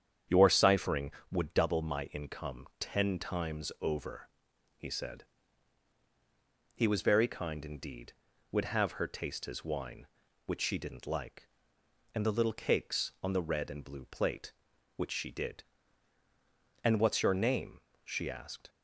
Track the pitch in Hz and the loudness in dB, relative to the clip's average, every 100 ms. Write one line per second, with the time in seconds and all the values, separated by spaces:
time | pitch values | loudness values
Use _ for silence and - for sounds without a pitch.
0 | _ _ _ 90 95 - 98 98 - 73 | _ _ _ 8 10 10 6 6 2 -2
1 | 71 - - 90 78 - 85 82 80 71 | -4 -10 -4 -2 2 2 4 2 0 -4
2 | 71 73 73 - 76 64 64 _ - 101 | -4 -6 -8 -6 -8 -8 -16 _ -4 0
3 | 101 90 - 90 80 78 76 - 82 76 | 2 0 -4 -4 -2 -4 -8 -4 -2 -2
4 | 67 58 - _ _ _ _ _ 69 - | -4 -12 -16 _ _ _ _ _ -10 -6
5 | 64 60 - _ _ _ _ _ _ _ | -8 -10 -18 _ _ _ _ _ _ _
6 | _ _ _ _ _ _ _ - 113 101 | _ _ _ _ _ _ _ 0 2 4
7 | 117 104 120 - 85 78 73 73 71 60 | 4 4 4 0 -6 -4 -6 -8 -8 -10
8 | 58 _ _ _ _ 104 95 113 98 - | -14 _ _ _ _ -2 0 0 0 -2
9 | 85 - 78 - - - 78 73 64 57 | -6 -4 -6 -6 -8 -8 -4 -4 -6 -12
10 | - _ _ _ - 90 - 92 76 65 | -18 _ _ _ -6 -2 -2 -4 -6 -8
11 | - 78 62 - _ _ _ _ _ _ | -4 -4 -4 -16 _ _ _ _ _ _
12 | _ 110 107 104 113 - - 98 - - | _ -2 0 2 0 0 2 2 2 -6
13 | - _ 95 95 80 76 71 73 69 69 | -6 _ -2 0 0 -2 -2 -8 -8 -12
14 | 64 - 95 - - _ _ _ _ - | -12 -2 -2 -2 -14 _ _ _ _ -6
15 | 90 - 64 71 67 - - _ _ _ | -4 -4 -6 -4 -6 -6 -20 _ _ _
16 | _ _ _ _ _ _ _ _ 120 110 | _ _ _ _ _ _ _ _ 2 4
17 | 107 - 104 95 113 127 52 - _ _ | 4 4 2 2 2 0 -4 -14 _ _
18 | - - 78 62 - - - _ | -10 -6 -4 -6 -12 -14 -16 _